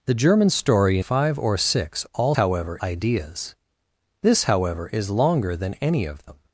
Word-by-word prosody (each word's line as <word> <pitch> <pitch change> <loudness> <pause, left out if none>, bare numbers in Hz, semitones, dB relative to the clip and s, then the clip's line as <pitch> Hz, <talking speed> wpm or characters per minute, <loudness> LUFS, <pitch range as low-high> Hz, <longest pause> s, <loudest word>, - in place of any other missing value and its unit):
The 130 - +2
German 190 - +4
story 100 - +2
five 135 +9 -1
or 105 -5 -1
six, - - 0
all - - +1
however 85 -2 -1
ideas." 90 -3 -4 0.7
This, 230 +1 +5
however, 85 -2 -1
is 105 -2 -5
longer 120 - +1
than 95 +3 -6
any 150 - -1
of 75 0 -13
them. 75 - -23
100 Hz, 155 wpm, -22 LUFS, 90-135 Hz, 0.7 s, This